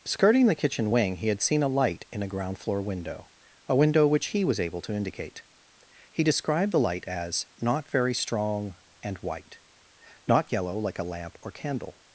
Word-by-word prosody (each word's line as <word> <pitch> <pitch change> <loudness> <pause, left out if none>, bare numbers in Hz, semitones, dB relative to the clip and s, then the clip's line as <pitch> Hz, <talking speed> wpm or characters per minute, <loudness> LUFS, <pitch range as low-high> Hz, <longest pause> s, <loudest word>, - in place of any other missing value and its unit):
Skirting 230 +6 +6
the 215 - +4
kitchen 115 -7 0
wing 105 -6 +2
he 110 - -6
had 105 -2 0
seen 150 +5 +3
a 140 - +3
light 135 0 0
in 105 -3 -5
a 100 - -4
ground 95 -1 -5
floor 100 +1 -3
window, 95 -4 -7 0.4
a 130 - +1
window 150 +2 +6
which 150 0 +2
he 200 -2 0
was - - +1
able 85 0 -3
to 110 - -6
indicate. 100 -2 -6 0.7
He 160 - 0
described 160 +5 +2
the - - +3
light 90 -1 0
as 85 -2 -2 0.2
not 125 +5 0
very 125 -2 +2
strong 105 -5 -2 0.3
and 100 -2 -6
white, - - -9 0.7
not - - +3
yellow 90 +2 -2
like 105 -3 -4
a - - -3
lamp 85 -1 -9
or - - -10
candle. - - -7
105 Hz, 195 wpm, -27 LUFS, 95-145 Hz, 0.7 s, Skirting